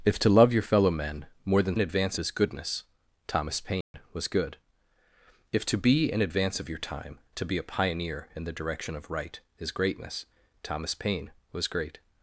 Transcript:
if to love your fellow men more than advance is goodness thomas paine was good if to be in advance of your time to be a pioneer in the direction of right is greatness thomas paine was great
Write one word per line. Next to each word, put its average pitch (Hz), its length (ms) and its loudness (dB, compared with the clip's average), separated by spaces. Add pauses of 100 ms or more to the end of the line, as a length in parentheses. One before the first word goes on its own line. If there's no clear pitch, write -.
if - 160 4
to 113 100 6
love 113 220 10
your 113 120 2
fellow 98 300 4
men 76 340 -4 (200)
more 98 160 4
than 92 180 0
advance 95 420 0
is 85 100 -4
goodness - 540 -2 (420)
thomas - 360 -2
paine - 380 -6 (120)
was 82 160 -8
good 85 300 -2 (960)
if 110 120 0
to - 120 0
be 135 340 4
in 110 80 0
advance 95 400 0
of 73 80 -8
your 80 120 -8
time 73 400 -10 (160)
to 92 100 -4
be 92 100 -2
a 82 80 -2
pioneer 85 720 -2
in 82 80 -6
the 80 80 -4
direction 78 440 -6
of 73 140 -12
right 78 300 -6 (200)
is 80 120 -6
greatness - 540 -2 (360)
thomas 80 320 -6
paine - 380 -4 (220)
was 87 140 -4
great 78 320 -6 (220)